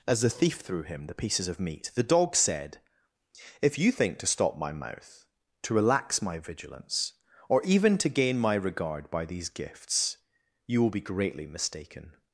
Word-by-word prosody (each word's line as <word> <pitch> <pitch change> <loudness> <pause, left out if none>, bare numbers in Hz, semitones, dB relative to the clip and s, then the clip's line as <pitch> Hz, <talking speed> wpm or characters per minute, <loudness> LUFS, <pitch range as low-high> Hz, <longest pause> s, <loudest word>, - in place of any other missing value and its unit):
As 125 -2 +3
the 120 - +4
Thief 165 +5 +1
threw 90 -3 -6
him 75 -1 -11
the - - -12
pieces 105 -4 -1
of 90 0 -7
meat, 80 -6 -6
the 125 - +1
Dog 175 +7 +4
said: 75 0 +3 0.8
"If 145 0 +3
you 205 - +5
think 255 - 0
to - - -10
stop - - +2
my 75 - -5
mouth, 70 -5 -13 0.3
to 115 - -3
relax 115 +5 +3
my 85 -5 -5
vigilance, 80 - -5 0.3
or 130 - +4
even 200 +1 +5
to 160 - +2
gain 130 -3 +2
my 110 -2 +2
regard 80 -6 -4
by 80 -1 -3
these 85 0 -7
gifts, - - -1 0.5
you 120 0 +1
will 115 - +4
be 100 -2 -4
greatly 95 -6 -4
mistaken. 75 - -7
105 Hz, 180 wpm, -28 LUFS, 80-135 Hz, 0.8 s, you